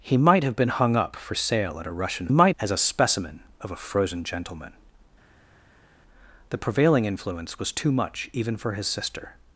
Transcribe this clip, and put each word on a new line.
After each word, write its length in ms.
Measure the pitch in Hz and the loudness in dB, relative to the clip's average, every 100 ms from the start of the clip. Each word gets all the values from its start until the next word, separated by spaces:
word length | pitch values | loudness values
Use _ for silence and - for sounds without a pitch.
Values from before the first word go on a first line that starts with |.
He 160 | - 127 | 2 4
might 260 | 156 185 | 6 6
have 120 | 139 | 2
been 140 | 113 123 | 0 0
hung 260 | - 123 | 2 2
up 200 | 117 87 | 4 0
for 200 | - - | -6 -8
sale 440 | - - 117 95 78 | -6 0 0 0 -4
at 80 | 85 | -8
a 40 | |
Russian 360 | 85 92 - 90 | -4 -4 -4 2
might 260 | 147 185 - | 6 6 4
as 100 | 104 | -2
a 80 | 92 | 0
specimen 640 | - - 123 - 82 80 - _ | 0 2 2 2 -4 -12 -20 _
of 100 | 98 | -12
a 60 | 82 | -10
frozen 480 | - 101 95 87 | -2 0 0 -2
gentleman. 480 | 82 87 - 82 64 - - _ _ _ _ _ _ - _ _ _ _ _ - - - - | -6 -8 -8 -12 -14 -18 -20 _ _ _ _ _ _ -20 _ _ _ _ _ -20 -20 -20 -10
The 80 | 117 | -4
prevailing 480 | - 110 156 139 | -2 4 4 4
influence 540 | 107 95 - 85 85 - | 2 -2 -4 -6 -8 -6
was 120 | - | -6
too 200 | - 151 | -2 0
much 380 | 131 101 - - | 2 -2 -6 -8
even 240 | 127 113 110 | -4 -4 -2
for 160 | 117 | -4
his 140 | 101 98 | -4 -4
sister. 500 | - - - - - _ | -6 -6 -10 -14 -20 _